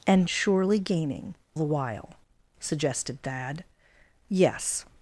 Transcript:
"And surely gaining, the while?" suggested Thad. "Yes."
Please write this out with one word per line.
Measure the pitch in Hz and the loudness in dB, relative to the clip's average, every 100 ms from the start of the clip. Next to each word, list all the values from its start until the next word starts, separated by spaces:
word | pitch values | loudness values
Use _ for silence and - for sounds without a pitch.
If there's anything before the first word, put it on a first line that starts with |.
| - | 6
"And | 190 175 | 4 4
surely | - - 190 185 214 | 0 2 2 4 2
gaining, | 190 175 151 101 - - _ 156 | 2 0 0 -4 -10 -16 _ -4
the | |
while?" | 151 147 127 107 - - _ _ _ _ | 0 0 -2 -6 -12 -20 _ _ _ _
suggested | - 151 147 - - 139 | -6 -2 -2 -2 -8 -8
Thad. | 135 131 127 156 - _ _ _ _ _ _ | -8 -8 -8 -10 -14 _ _ _ _ _ _
"Yes." | 185 185 - - - - - | 4 4 2 -6 -8 -12 -20